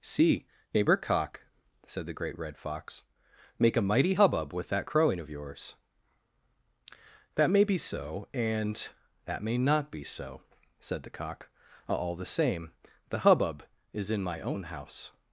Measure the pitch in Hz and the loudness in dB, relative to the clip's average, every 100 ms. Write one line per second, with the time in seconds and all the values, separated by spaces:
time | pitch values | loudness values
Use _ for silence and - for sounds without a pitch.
0 | - - 165 104 _ _ _ 110 104 190 | 0 4 4 4 _ _ _ 2 4 2
1 | - 87 76 - _ _ _ _ - - | 2 0 0 -8 _ _ _ _ -8 -6
2 | 82 80 82 - 80 76 78 78 - - | -6 -6 -6 -4 -8 -6 -8 -8 -8 -12
3 | _ _ _ _ - _ 117 117 98 110 | _ _ _ _ -20 _ 4 4 2 4
4 | 170 185 190 92 73 87 - 98 - 151 | 4 4 4 4 -2 -6 -2 -4 0 2
5 | 160 90 76 73 71 - - - _ _ | 2 0 -6 -8 -8 -10 -12 -14 _ _
6 | _ _ _ _ _ _ _ _ - - | _ _ _ _ _ _ _ _ -20 -20
7 | - - _ - 151 196 196 190 - 71 | -20 -20 _ 0 4 4 4 2 0 -4
8 | 73 87 - 123 113 110 107 107 - _ | -4 -6 -6 -2 0 0 0 -2 -8 _
9 | _ _ - 85 110 123 131 151 143 78 | _ _ -6 -4 -2 0 2 2 0 -8
10 | 71 - 67 67 _ _ _ _ - 82 | -6 -6 -6 -12 _ _ _ _ -6 -6
11 | - - 80 80 - _ _ - - 98 | -6 -8 -8 -8 -16 _ _ -20 -4 -2
12 | 87 85 92 - 147 87 82 _ - _ | -2 -4 -2 0 2 0 -6 _ -20 _
13 | _ 113 202 160 90 76 - _ _ 104 | _ 2 6 6 4 -2 -16 _ _ -6
14 | 101 107 92 82 104 143 82 78 69 - | -2 -2 -2 -4 -4 -6 -6 -10 -6 -8
15 | - _ _ | -8 _ _